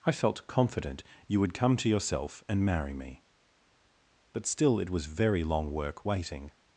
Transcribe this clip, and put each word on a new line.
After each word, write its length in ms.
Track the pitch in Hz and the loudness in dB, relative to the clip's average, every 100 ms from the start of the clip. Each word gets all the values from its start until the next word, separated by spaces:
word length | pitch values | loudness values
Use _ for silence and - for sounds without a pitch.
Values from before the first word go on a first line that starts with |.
I 80 | - | 0
felt 360 | - 113 - - | 2 0 0 -2
confident 560 | - 120 - 78 67 - - - | 2 2 0 -6 -10 -14 -20 0
you 120 | 101 | 2
would 140 | 98 | 2
come 240 | - 123 123 | 2 2 2
to 120 | 117 | 2
yourself 540 | 104 - 69 71 - - | 0 0 -4 -6 -12 -4
and 160 | 101 | 0
marry 280 | 98 85 71 | 2 0 -2
me. 300 | 69 65 65 _ _ _ _ _ _ _ _ _ _ _ | -8 -12 -16 _ _ _ _ _ _ _ _ _ _ _
But 140 | 113 - | -8 -6
still, 340 | - 151 110 | 2 4 4
it 100 | 90 | 0
was 160 | 90 76 | -2 -4
very 380 | 78 110 95 | 0 2 2
long 280 | 80 78 76 | 2 0 0
work 360 | 76 73 - 101 | -4 -4 -4 -4
waiting. 460 | 98 85 71 71 _ _ | -4 -4 -10 -14 _ _